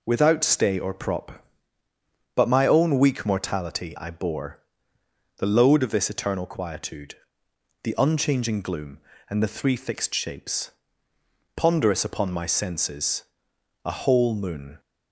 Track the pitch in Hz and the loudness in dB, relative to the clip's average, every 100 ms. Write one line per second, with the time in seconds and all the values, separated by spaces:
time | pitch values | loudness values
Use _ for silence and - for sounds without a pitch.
0 | - 117 151 156 - - 107 95 92 92 | 0 4 4 4 0 2 2 2 -4 -4
1 | - 87 - - _ _ _ _ _ _ | -2 -4 -6 -20 _ _ _ _ _ _
2 | _ _ _ - 113 131 135 151 170 135 | _ _ _ 2 4 4 6 6 4 4
3 | 139 131 107 95 - 98 87 - 85 - | 4 2 -2 0 0 -4 -4 -6 -8 -10
4 | 85 82 90 76 71 - _ _ _ _ | -12 -6 -4 -4 -6 -12 _ _ _ _
5 | _ _ _ _ 101 107 127 147 123 107 | _ _ _ _ 0 4 6 4 2 -2
6 | - 98 101 95 90 - 87 78 - 76 | -2 -4 -4 -4 -6 -8 -8 -8 -10 -12
7 | 71 - _ _ _ _ _ _ 117 - | -14 -18 _ _ _ _ _ _ -6 0
8 | 139 156 - 131 117 104 95 82 73 71 | 2 2 0 -2 -2 -4 -4 -6 -8 -14
9 | _ - _ 104 104 - 139 127 - 113 | _ -20 _ -2 -2 0 -2 -2 -4 -6
10 | - - - 71 - - - _ _ _ | -6 -6 -6 -10 -8 -8 -8 _ _ _
11 | _ _ _ _ _ - 165 170 113 95 | _ _ _ _ _ 0 2 4 2 2
12 | 98 - 95 87 85 - 98 85 - 73 | -2 -2 -2 -2 -2 -4 -4 -4 -6 -4
13 | - - _ _ _ _ _ _ - - | -4 -6 _ _ _ _ _ _ -8 -2
14 | - 127 120 107 95 78 71 71 _ _ | 2 4 2 0 -4 -6 -10 -18 _ _
15 | _ | _